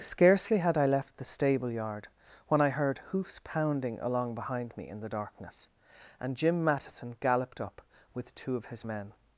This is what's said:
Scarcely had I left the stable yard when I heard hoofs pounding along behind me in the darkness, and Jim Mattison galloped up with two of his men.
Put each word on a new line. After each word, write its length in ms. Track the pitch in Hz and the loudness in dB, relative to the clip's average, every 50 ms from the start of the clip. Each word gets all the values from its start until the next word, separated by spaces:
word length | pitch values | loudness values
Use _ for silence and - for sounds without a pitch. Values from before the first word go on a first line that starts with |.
Scarcely 560 | - - - - 175 180 196 190 - - 220 | 2 2 4 8 8 8 8 6 4 2 2
had 220 | 196 170 175 160 156 | 2 2 2 4 4
I 80 | 143 | 4
left 300 | 135 139 139 131 - _ | 4 4 2 0 -4 _
the 60 | - - | -10 -6
stable 460 | - - - 147 139 135 123 127 123 | -6 -2 2 2 2 2 2 0 -4
yard 380 | 117 113 110 110 107 107 - - _ _ _ - - - _ | -4 -4 -4 -4 -6 -8 -10 -14 _ _ _ -20 -20 -20 _
when 120 | _ 156 147 | _ 4 4
I 120 | 147 143 | 4 4
heard 260 | 123 143 147 139 135 - - - - | 2 2 0 0 0 -2 -6 -4 -4
hoofs 260 | 190 190 - - - _ | -4 -4 -4 -10 -10 _
pounding 560 | - - 156 156 151 147 139 127 120 113 - | -6 -2 0 0 2 0 0 -2 -4 -4 -4
along 340 | - 123 123 123 123 120 117 | -4 -2 0 0 -2 -2 -4
behind 420 | 117 - 120 131 123 123 117 - | -6 -4 -4 -4 -4 -6 -6 -10
me 140 | - 82 67 | -12 -12 -10
in 100 | 92 107 | -10 -10
the 100 | 107 107 | -8 -6
darkness, 600 | 113 107 104 - _ - 98 87 - - - _ _ _ _ _ - - - - - _ | -4 -6 -6 -6 _ -14 -14 -14 -14 -16 -18 _ _ _ _ _ -20 -20 -20 -20 -12 _
and 160 | - 131 131 | -6 -6 -2
Jim 280 | - 156 165 175 170 165 | 0 2 2 2 4 2
Mattison 540 | 160 147 139 - - - - 127 120 120 _ | 2 2 0 -2 -8 -10 -10 -10 -12 -10 _
galloped 420 | - 131 123 123 127 - - - | 2 2 4 4 2 -2 -6 -8
up 220 | 110 101 _ - - _ _ - _ _ | -8 -8 _ -16 -20 _ _ -20 _ _
with 220 | _ 123 123 - _ | _ -8 -8 -8 _
two 220 | - - 131 127 | -8 -4 -4 -4
of 100 | 120 107 | -4 -4
his 180 | - 120 110 | -8 -10 -8
men. 320 | - 113 107 104 101 98 - _ _ _ _ | -6 -6 -6 -6 -8 -12 -16 _ _ _ _